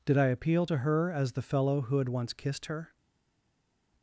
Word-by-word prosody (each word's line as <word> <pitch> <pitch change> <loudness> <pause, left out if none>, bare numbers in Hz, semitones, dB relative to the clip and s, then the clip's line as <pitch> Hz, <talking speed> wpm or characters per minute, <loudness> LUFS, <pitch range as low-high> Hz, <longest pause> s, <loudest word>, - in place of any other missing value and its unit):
Did 140 -1 +3
I 140 -1 +6
appeal 165 +7 +2
to 165 -3 0
her 155 +6 +1
as 135 -5 -1
the 130 - -3
fellow 140 +3 +1
who 140 +3 0
had 135 -2 0
once 120 -2 -3
kissed 140 +5 -6
her? 160 +1 -8
140 Hz, 195 wpm, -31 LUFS, 130-155 Hz, -, I